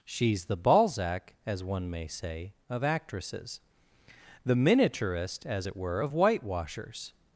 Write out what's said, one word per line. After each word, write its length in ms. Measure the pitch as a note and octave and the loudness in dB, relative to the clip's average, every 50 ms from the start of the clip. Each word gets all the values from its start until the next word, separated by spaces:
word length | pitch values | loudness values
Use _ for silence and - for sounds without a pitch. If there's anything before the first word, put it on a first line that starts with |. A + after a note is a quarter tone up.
| _ | _
She's 420 | - - - B2 A2+ G#2+ F#2 - | -12 -2 0 2 2 2 0 0
the 120 | - G#2 | -4 -6
Balzac, 760 | F2 F2+ B2 D3+ G3+ A3+ G3+ C3+ G#2+ F#2 E2+ F2 F#2 _ - _ _ _ | 0 4 6 8 8 6 4 2 -2 -2 -2 -2 -4 _ -12 _ _ _
as 180 | A2+ G2+ F2+ F#2 | -6 -4 -4 -2
one 260 | F#2 G2 F#2 F2+ F2 | -2 -2 -2 -2 -4
may 180 | E2+ E2 E2 | -4 -6 -6
say, 460 | D#2+ - - - E2 E2 E2 E2+ G2+ - _ _ _ | -8 -10 -8 -8 -8 -6 -8 -10 -12 -14 _ _ _
of 140 | B2 A#2+ C3 | -6 -2 -2
actresses." 760 | D3 D#3+ D#3+ - - - F#2+ - - - - - - - - _ _ _ _ _ _ _ _ _ - - - - - - - _ | -2 -2 -2 -6 -8 -10 -10 -8 -8 -10 -10 -10 -12 -16 -16 _ _ _ _ _ _ _ _ _ -20 -20 -20 -20 -20 -20 -8 _
"The 120 | B2 B2 | 2 2
miniaturist, 920 | B2 B2+ D#3+ A3+ C4+ B3 D#3+ - - A#2 F#2+ F2+ E2+ F2+ F#2 - - - | 4 6 6 6 6 6 4 2 -2 -2 -2 0 -2 -4 -4 -6 -12 -6
as 220 | - A2 G2 F2+ | -4 -4 -4 -4
it 100 | F#2+ - | -6 -6
were, 260 | F#2 F#2 F2+ F2 G2 | -6 -4 -2 0 -2
of 120 | C#3+ C#3+ | -2 -2
whitewashers!" 1000 | D3 D#3+ F#3 G#3+ A#3 - C3+ G2+ F#2 F2 E2 D#2+ - A2+ - - A2+ - - - _ _ _ _ _ | 2 2 2 2 2 0 -4 -4 -4 -4 -4 -6 -8 -12 -12 -12 -14 -14 -16 -16 _ _ _ _ _